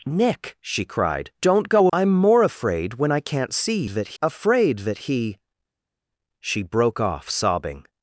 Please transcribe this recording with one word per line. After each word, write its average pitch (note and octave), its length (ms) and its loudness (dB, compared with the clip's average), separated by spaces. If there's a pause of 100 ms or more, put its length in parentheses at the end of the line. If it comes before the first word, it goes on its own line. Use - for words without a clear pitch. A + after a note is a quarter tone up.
"Nick!" F#3 560 -2
she - 240 -6
cried. D#2+ 460 -2 (100)
"Don't F#3+ 280 2
go! G3+ 220 6
I'm F#3+ 220 2
more G#3 300 6
afraid F#2 520 -2
when D3 160 -2
I D3 100 0
can't C3+ 320 -4
see G#3+ 360 -2
that G2+ 320 -6
afraid F#3+ 580 0
that G2+ 280 -6
he" A#2 320 -4 (1040)
She - 220 -4
broke A2+ 380 0
off F2 280 -4
sobbing. D#2+ 580 -4 (160)